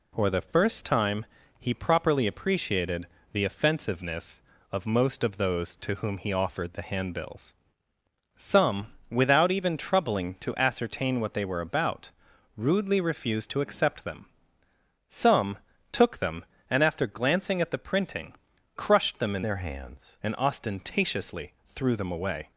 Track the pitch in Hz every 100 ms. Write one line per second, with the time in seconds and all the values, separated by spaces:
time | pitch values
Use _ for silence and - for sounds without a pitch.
0 | _ - 101 92 - 160 214 - - 127
1 | 104 104 - - _ _ 123 117 - 165
2 | 160 143 107 - 196 190 - 95 87 87
3 | 87 - _ 104 98 - 151 156 - 87
4 | 87 82 - - _ _ _ 98 110 113
5 | 131 - 113 98 95 87 85 - - 98
6 | 110 98 104 95 95 - 85 - - 95
7 | 92 87 - - - _ _ _ _ _
8 | _ _ _ _ - 196 156 101 101 -
9 | - 117 131 139 180 190 180 160 - 190
10 | 143 101 90 90 - - 131 - 117 -
11 | 131 127 110 113 98 87 82 151 156 -
12 | - _ _ _ _ - 120 196 196 196
13 | 170 151 120 110 - 135 143 - 156 -
14 | - 73 - _ _ _ _ _ _ _
15 | _ - 233 175 101 101 _ _ _ -
16 | 233 - 87 82 - _ _ 127 156 -
17 | 117 - 127 180 - 185 165 - - 196
18 | 185 90 80 - _ _ _ - - 202
19 | - - 107 101 107 98 87 67 64 67
20 | - - 107 - 139 - 110 98 - -
21 | 185 101 - 90 76 _ _ - 131 110
22 | 92 85 95 76 -